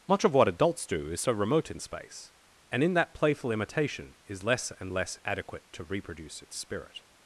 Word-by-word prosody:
Much 195 +2 +4
of 220 - +6
what 135 - +8
adults 165 - +2
do 75 +2 -3
is 85 - -2
so 125 - +3
remote 115 +9 +2
in - - -10
space - - -11 0.4
and 125 +4 +2
in 175 +3 +4
that 170 -2 +3
playful 145 -5 +2
imitation 110 - -2
is 100 -2 -10
less 120 +1 +1
and 95 0 -9
less 90 0 -3
adequate - - -5
to - - -12
reproduce 85 -6 -9
its - - -13
spirit. - - -8
115 Hz, 200 wpm, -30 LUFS, 95-155 Hz, 0.4 s, what